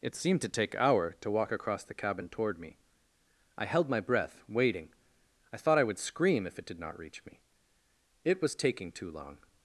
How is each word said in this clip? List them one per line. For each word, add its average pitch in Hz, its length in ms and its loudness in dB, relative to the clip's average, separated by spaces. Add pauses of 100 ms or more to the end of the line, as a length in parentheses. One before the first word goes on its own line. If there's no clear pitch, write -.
It 127 140 -4
seemed 180 260 2
to 107 80 -4
take 104 260 0
hour 101 460 4
to 107 100 -4
walk 107 200 2
across 104 320 -4
the - 100 -14
cabin 92 360 -4
toward 107 280 -2
me. 80 200 -14 (800)
I 107 80 -2
held 147 240 2
my 120 100 2
breath, 98 500 0
waiting. 107 420 2 (640)
I 110 40 -10
thought 156 220 4
I 135 60 6
would 107 140 -2
scream 151 480 0
if - 120 -8
it - 60 -12
did 85 140 -12
not 82 200 -8
reach - 280 -14
me, - 140 -20 (840)
it 185 180 2
was 147 120 0
taking 98 380 0
too 90 180 -10
long. 73 280 -12 (260)